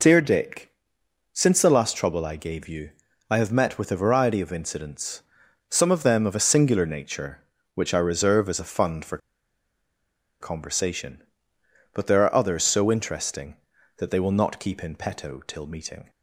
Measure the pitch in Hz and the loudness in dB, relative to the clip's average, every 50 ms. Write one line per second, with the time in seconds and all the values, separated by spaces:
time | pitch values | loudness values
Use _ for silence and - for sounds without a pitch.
0 | - 160 165 170 151 131 104 85 - - - - - _ _ _ _ _ _ _ | 8 8 6 6 4 2 0 0 0 -4 -10 -20 -20 _ _ _ _ _ _ _
1 | _ _ _ _ _ _ _ - - 185 185 - - 175 143 123 113 - - - | _ _ _ _ _ _ _ 2 2 4 4 6 6 6 6 6 4 0 -2 -2
2 | - 90 82 85 80 78 78 78 78 82 80 80 - - 80 78 76 76 _ _ | -2 -2 -2 -2 -6 -6 -8 -8 -8 -8 -8 -8 -10 -12 -12 -12 -12 -14 _ _
3 | _ _ _ _ _ _ 110 113 113 101 117 131 131 - - - 101 - 101 90 | _ _ _ _ _ _ 0 0 0 0 2 0 0 0 -2 -6 -4 -4 -2 0
4 | 95 107 123 131 131 120 107 101 90 80 90 82 80 - - 76 76 76 71 - | 2 2 2 4 2 2 0 -2 -4 -4 -6 -8 -8 -8 -10 -10 -10 -10 -12 -12
5 | - - - - _ _ _ _ _ _ _ _ _ _ - - 170 175 185 165 | -12 -12 -12 -14 _ _ _ _ _ _ _ _ _ _ 0 2 2 2 2 2
6 | 143 127 113 110 110 101 92 107 - - - 151 147 135 120 95 85 80 76 73 | 4 4 4 4 2 0 0 0 0 4 4 4 6 4 4 2 0 0 -4 -10
7 | 69 - - - 71 69 69 - _ _ _ _ _ _ _ - 90 - - 90 | -10 -10 -10 -10 -10 -10 -12 -16 _ _ _ _ _ _ _ -4 -2 0 0 0
8 | 87 87 85 80 101 98 101 110 104 95 85 - 82 - - - 101 85 80 78 | 2 0 0 2 2 4 4 4 2 0 -4 -6 -8 -6 0 0 0 0 0 -8
9 | - - 80 76 _ _ _ _ _ _ _ _ _ _ _ _ _ _ _ _ | -8 -10 -12 -12 _ _ _ _ _ _ _ _ _ _ _ _ _ _ _ _
10 | _ _ _ _ _ _ _ _ - - 85 80 76 85 - - 95 90 87 - | _ _ _ _ _ _ _ _ -10 -10 -10 -10 -8 -6 -4 -2 -2 -2 -2 -6
11 | - - - - _ _ _ _ _ _ _ _ _ _ _ _ _ _ _ - | -10 -12 -16 -18 _ _ _ _ _ _ _ _ _ _ _ _ _ _ _ -6
12 | 98 - 101 98 104 - - 127 117 101 85 82 - - - 104 101 107 113 110 | 0 4 4 6 6 4 4 2 2 2 -2 0 0 0 2 2 2 2 2 0
13 | 107 - 80 76 - - - 78 71 71 76 _ _ _ _ _ _ _ _ - | -2 -6 -8 -6 -6 -8 -8 -10 -14 -14 -16 _ _ _ _ _ _ _ _ -8
14 | 95 87 - 92 92 98 98 101 104 - - - - 101 90 - - 82 78 - | -6 -2 0 0 0 2 2 2 2 0 -2 -6 -6 -6 -6 -6 -8 -10 -10 -8
15 | - 98 92 - - 73 64 65 - - - 78 76 73 80 80 - - - - | -8 -8 -8 -8 -12 -12 -12 -12 -14 -14 -12 -12 -10 -10 -12 -12 -12 -14 -16 -16
16 | - _ _ _ | -18 _ _ _